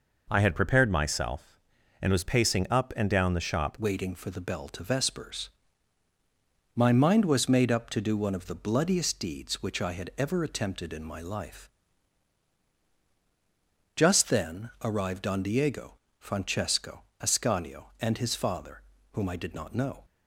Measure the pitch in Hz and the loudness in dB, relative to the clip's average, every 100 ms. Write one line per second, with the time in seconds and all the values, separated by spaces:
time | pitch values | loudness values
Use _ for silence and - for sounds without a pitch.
0 | _ _ - 104 104 - 95 131 123 82 | _ _ 0 4 4 4 4 4 6 4
1 | 76 - 60 65 - _ _ _ _ _ | 2 -2 -4 -6 -12 _ _ _ _ _
2 | 95 95 - 123 110 95 92 123 123 - | 2 2 2 2 2 2 2 0 0 -2
3 | 101 98 92 87 - 85 71 - 107 95 | 2 2 2 0 -2 -2 -2 -2 -2 -2
4 | 92 90 - 95 87 85 71 - 85 131 | -4 -6 -8 -8 -8 -8 -8 -12 -4 -2
5 | - - - - - _ _ _ _ _ | -2 -4 -12 -12 -12 _ _ _ _ _
6 | _ _ _ _ _ _ _ - 120 120 | _ _ _ _ _ _ _ 4 6 8
7 | 147 220 190 131 - 127 123 117 - 117 | 6 6 4 2 4 4 4 2 0 -4
8 | 104 107 101 95 - 85 104 117 165 185 | 0 0 0 -2 -6 -8 0 0 2 0
9 | 156 - 87 71 - - 98 - 90 87 | -2 -4 -6 -8 -8 -6 -6 -4 -4 -6
10 | 87 - 143 180 156 - 101 90 82 78 | -8 -4 -2 -2 -4 -4 -4 -4 -8 -10
11 | 78 78 85 104 85 - - _ _ _ | -10 -10 -8 -8 -8 -14 -20 _ _ _
12 | _ _ _ _ _ _ _ _ _ _ | _ _ _ _ _ _ _ _ _ _
13 | _ _ _ _ _ _ _ _ _ - | _ _ _ _ _ _ _ _ _ 4
14 | 160 196 - 113 80 90 117 - 117 104 | 6 6 2 0 0 -10 -12 -6 -2 0
15 | 95 92 104 98 95 117 147 - 60 - | -2 -4 -2 -2 0 0 0 -4 -12 -20
16 | _ _ - 101 98 - 87 - - - | _ _ -6 -6 -2 -2 0 -2 -4 -18
17 | _ _ - - 123 95 76 69 - _ | _ _ -2 0 2 0 -2 -12 -18 _
18 | 113 110 120 - 117 87 71 71 _ _ | -2 -2 -2 -2 -2 -4 -8 -18 _ _
19 | _ - 98 90 90 - 87 110 135 - | _ -6 -4 -4 -8 -10 -6 -4 -4 -6
20 | _ _ | _ _